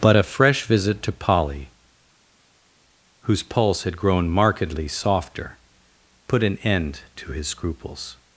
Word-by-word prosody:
But 110 0 +8
a 105 - +7
fresh 135 +7 +3
visit 105 -1 +1
to - - -3
Polly, 70 -7 -1 1.5
whose - - 0
pulse - - 0
had 90 -2 -4
grown 90 -2 +1
markedly 85 -4 +1
softer, 85 -2 -3 0.7
put 125 -3 +1
an 100 -2 +1
end 85 -10 -1 0.2
to - - -12
his 75 -1 -7
scruples. 80 -5 -7
95 Hz, 130 wpm, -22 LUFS, 80-105 Hz, 1.5 s, But